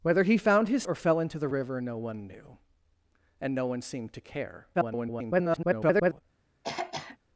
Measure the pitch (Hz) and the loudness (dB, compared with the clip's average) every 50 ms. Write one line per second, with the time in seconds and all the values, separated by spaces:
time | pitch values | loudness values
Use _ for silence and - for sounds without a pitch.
0 | - 165 170 185 190 185 226 214 - 220 202 208 226 196 254 269 - 196 160 - | 4 4 4 6 6 6 4 4 6 6 6 6 4 4 0 0 0 -2 -4 0
1 | - 170 160 165 165 160 - 156 151 139 135 135 131 123 135 127 123 123 117 113 | 2 2 2 2 2 -2 -2 -4 -4 -2 -2 -2 -2 -2 -4 -4 -4 -4 -6 -6
2 | 117 113 110 107 101 95 98 110 - - 117 - _ _ _ _ _ _ _ _ | -6 -6 -8 -8 -10 -12 -16 -18 -20 -20 -20 -20 _ _ _ _ _ _ _ _
3 | _ _ _ _ _ _ _ _ 139 135 135 131 127 123 123 123 - - - 131 | _ _ _ _ _ _ _ _ -4 -2 -2 0 0 -2 -2 -4 -6 -8 -8 -8
4 | 113 110 - 123 _ - - 147 123 - - 87 - _ _ 180 170 226 - 120 | -8 -10 -12 -16 _ -10 -8 -8 -8 -8 -10 -16 -20 _ _ 0 0 0 -2 -4
5 | 117 117 117 117 117 113 175 185 180 170 165 160 170 170 185 - 208 156 170 208 | -4 -4 -6 -6 -4 0 0 2 2 2 0 0 0 -2 0 2 2 4 4 4
6 | 175 180 160 - _ _ _ _ _ _ _ _ _ - - - 370 - - - | 2 2 0 -2 _ _ _ _ _ _ _ _ _ -8 -6 -6 -8 -6 -8 -12
7 | - - - _ _ _ _ | -12 -12 -20 _ _ _ _